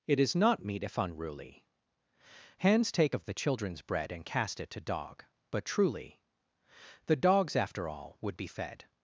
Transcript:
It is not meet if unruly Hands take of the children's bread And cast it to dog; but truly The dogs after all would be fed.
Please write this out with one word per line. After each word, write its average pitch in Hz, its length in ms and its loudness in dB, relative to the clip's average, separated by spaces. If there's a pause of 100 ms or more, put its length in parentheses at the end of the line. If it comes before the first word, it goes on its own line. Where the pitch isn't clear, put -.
It 139 120 4
is 135 160 2
not 208 280 4
meet 101 200 -4
if 98 140 -6
unruly 80 680 -6 (920)
Hands 220 320 4
take 156 240 2
of - 120 -4
the - 80 -6
children's 107 480 -2
bread 80 300 -2
And 82 140 -10
cast - 340 -2
it 85 120 -8
to - 80 -10
dog; 85 440 -6 (280)
but 104 140 -4
truly 131 560 -2 (840)
The 160 100 4
dogs 180 400 4
after 98 320 0
all 73 340 -10
would 101 140 -4
be 92 120 -6
fed. - 380 -8 (180)